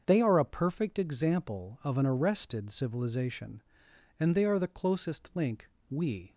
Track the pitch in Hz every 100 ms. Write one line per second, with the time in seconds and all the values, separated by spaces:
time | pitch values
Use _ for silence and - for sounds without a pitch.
0 | - 220 226 175 127 - 175 - 220 -
1 | 170 131 156 175 - 98 92 117 143 131
2 | 135 127 170 208 - 113 104 - 131 120
3 | 120 120 127 - 110 107 _ _ _ -
4 | _ _ 160 175 208 202 175 - 185 185
5 | - 151 - 175 139 110 - _ _ 135
6 | 170 98 85